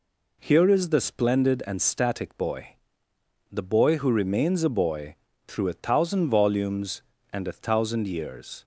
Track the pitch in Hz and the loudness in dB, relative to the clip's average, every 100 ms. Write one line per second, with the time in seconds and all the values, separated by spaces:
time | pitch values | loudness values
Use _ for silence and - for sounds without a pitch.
0 | _ _ _ _ - 147 185 196 175 156 | _ _ _ _ 2 4 6 2 2 0
1 | - - 120 131 131 127 - 95 - - | -2 -2 0 2 2 0 -4 -2 -2 0
2 | 123 - 90 - 85 67 - _ _ _ | -2 -2 -8 -4 -4 -4 -12 _ _ _
3 | _ _ _ _ _ 101 95 107 131 160 | _ _ _ _ _ -10 0 4 4 2
4 | 131 110 95 104 156 185 160 107 87 76 | 2 2 2 0 0 0 0 0 0 -2
5 | 76 - _ _ - - 92 85 - 127 | -10 -16 _ _ -12 -4 -4 -4 0 0
6 | 165 196 160 110 104 101 101 98 98 - | 0 -2 2 4 4 2 -2 -4 -6 -10
7 | _ _ _ 101 90 - - 110 110 113 | _ _ _ -8 -8 -8 -2 -2 0 -4
8 | 104 85 73 62 - - | -4 -4 -6 -10 -16 -18